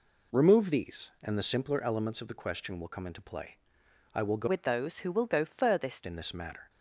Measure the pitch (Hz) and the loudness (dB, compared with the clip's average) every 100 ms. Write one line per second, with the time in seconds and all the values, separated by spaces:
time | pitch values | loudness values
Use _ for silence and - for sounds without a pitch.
0 | _ _ _ 120 160 220 196 143 - - | _ _ _ 6 8 8 6 0 -2 -12
1 | - _ - 104 - 127 131 143 120 110 | -16 _ -4 0 2 0 0 -2 0 -2
2 | 110 110 113 - 98 87 - 90 82 - | -2 -4 -8 -8 -6 -6 -8 -8 -8 -8
3 | 90 82 - 80 73 - _ _ _ _ | -8 -10 -10 -10 -10 -16 _ _ _ _
4 | _ 113 104 107 117 185 - 120 143 - | _ -4 -2 -2 0 0 0 -2 -2 -6
5 | 185 185 233 147 160 - 247 190 135 - | -2 -2 0 0 -2 0 2 2 -2 -8
6 | 92 85 - 87 82 71 - _ | -8 -8 -6 -8 -10 -12 -20 _